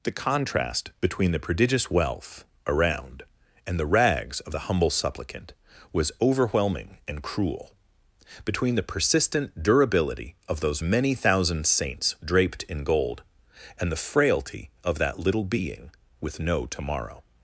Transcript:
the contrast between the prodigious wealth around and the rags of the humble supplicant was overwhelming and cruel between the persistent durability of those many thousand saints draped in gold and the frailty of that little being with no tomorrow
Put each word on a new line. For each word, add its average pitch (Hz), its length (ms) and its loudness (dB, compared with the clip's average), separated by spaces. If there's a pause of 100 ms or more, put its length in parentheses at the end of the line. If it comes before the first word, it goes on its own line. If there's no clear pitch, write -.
the - 200 -4
contrast 131 760 -2
between 90 320 2
the 80 80 0
prodigious 120 520 0
wealth 73 520 -2 (220)
around 73 560 0 (460)
and 90 120 0
the 76 60 0
rags 76 540 2
of 76 160 -8
the 78 180 -6
humble 85 200 4
supplicant - 640 -6 (380)
was 80 200 0 (100)
overwhelming 110 760 2 (100)
and 76 120 -8
cruel - 520 -4 (720)
between 123 320 0
the 101 120 0
persistent - 720 0
durability 87 760 2 (100)
of 80 140 -4
those 76 240 -2
many 120 320 2
thousand 92 520 2
saints - 580 -2
draped 90 400 2
in 76 180 -6
gold 69 400 0 (560)
and 87 140 -2
the 78 100 -6
frailty 101 720 0 (100)
of 82 160 -2
that 76 220 -2
little 98 240 2
being 82 480 -4 (280)
with 76 200 -6
no 80 260 0
tomorrow 67 560 -6 (220)